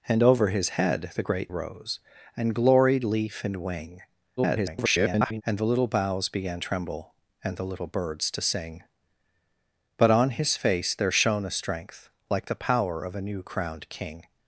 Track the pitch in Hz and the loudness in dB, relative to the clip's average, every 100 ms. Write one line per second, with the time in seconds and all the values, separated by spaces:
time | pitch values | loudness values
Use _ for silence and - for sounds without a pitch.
0 | - 113 120 127 101 104 90 - 185 - | 2 6 6 6 4 2 -2 0 0 0
1 | 87 - 98 92 - 87 80 92 104 - | -2 -6 -2 -2 -2 -6 -6 -10 -10 -12
2 | _ - - - 117 110 123 131 131 135 | _ -20 -16 -4 -2 4 6 8 6 4
3 | 120 110 107 - 104 95 90 85 80 90 | 2 0 -2 -4 -4 -4 -4 -6 -8 -16
4 | - _ _ - 160 - 92 87 113 85 | -20 _ _ -2 0 0 -2 -2 0 2
5 | 101 107 - 110 117 104 110 120 120 107 | 2 2 0 -2 -4 0 0 2 2 0
6 | 98 95 - 101 95 87 - 92 85 80 | 0 -2 -2 -4 -4 -6 -4 -4 -4 -8
7 | - _ _ _ 104 90 95 92 82 101 | -12 _ _ _ -6 -4 -6 -6 -4 -4
8 | 87 78 - - - 95 82 80 - _ | -4 -4 -6 -4 -4 -4 -6 -12 -18 _
9 | _ _ _ _ _ _ _ _ _ - | _ _ _ _ _ _ _ _ _ 4
10 | 113 110 131 117 151 - 117 90 - - | 6 6 4 0 -4 0 0 0 -2 -2
11 | 98 - 117 104 98 - - 82 85 - | 0 2 2 0 -4 -6 -4 -6 -8 -20
12 | - _ _ 98 - - - 123 98 82 | -20 _ _ -4 -2 -6 0 2 0 -2
13 | 90 98 98 101 - - 85 80 - - | -6 -6 -6 -6 -6 -4 -4 -6 -12 -10
14 | 87 80 - _ | -10 -10 -18 _